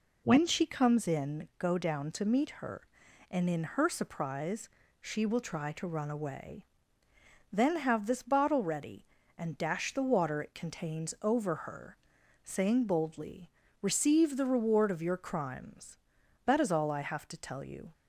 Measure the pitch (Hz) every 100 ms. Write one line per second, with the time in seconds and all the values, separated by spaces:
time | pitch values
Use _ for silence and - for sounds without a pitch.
0 | _ _ 240 262 339 - 330 - 247 233
1 | 185 160 139 151 - _ 180 180 170 147
2 | 147 - 208 254 302 - - - _ _
3 | - - - 180 175 170 160 - 330 -
4 | 208 - 139 139 151 220 - _ _ _
5 | - 214 214 240 - 160 147 151 180 160
6 | 147 147 147 131 - - _ _ _ _
7 | _ _ _ - _ 196 262 339 262 226
8 | 202 254 - 277 294 294 175 151 117 101
9 | _ _ _ - 165 143 156 180 - -
10 | 262 226 160 151 - - 165 - 165 156
11 | 160 - 214 240 202 156 - - - -
12 | _ _ _ _ - - 196 247 226 170
13 | 160 156 151 - 175 _ _ _ 196 -
14 | 294 311 320 269 262 254 220 214 214 170
15 | 170 180 - 170 135 127 - - - -
16 | _ _ _ _ - 294 240 160 151 147
17 | 143 151 - 165 - 135 135 139 170 _